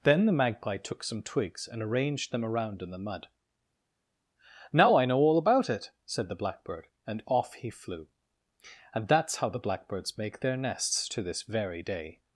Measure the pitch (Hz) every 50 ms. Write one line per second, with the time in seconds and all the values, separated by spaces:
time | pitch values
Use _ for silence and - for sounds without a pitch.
0 | _ 147 147 170 214 220 185 143 131 123 107 - - 110 98 95 - - - -
1 | - - 117 107 101 - - 143 107 85 _ - - - 113 113 107 107 113 127
2 | 135 147 147 131 - - - 120 113 110 113 113 113 110 101 92 95 90 90 92
3 | 98 107 98 87 - _ _ _ _ _ _ _ _ _ _ _ _ _ _ _
4 | _ _ _ _ _ _ _ _ _ - - - - - - 151 190 247 220 143
5 | 127 123 127 135 147 156 156 165 156 208 247 269 - - 117 101 - - _ _
6 | _ - - - 107 90 95 - 107 95 92 - _ - 87 82 - _ _ _
7 | _ - 107 107 - - 131 123 - - - - - 110 - - - - 90 80
8 | 78 _ _ _ _ _ _ _ _ _ _ _ - - - - - - - 117
9 | 107 - 151 160 156 - - - 131 113 - 123 - 101 92 - - - 104 92
10 | 87 - - - 107 107 - - - 131 131 127 131 120 95 - - - - -
11 | - - - 120 95 87 85 - - - 104 110 104 92 85 85 85 - 98 85
12 | 78 78 - _ _ _ _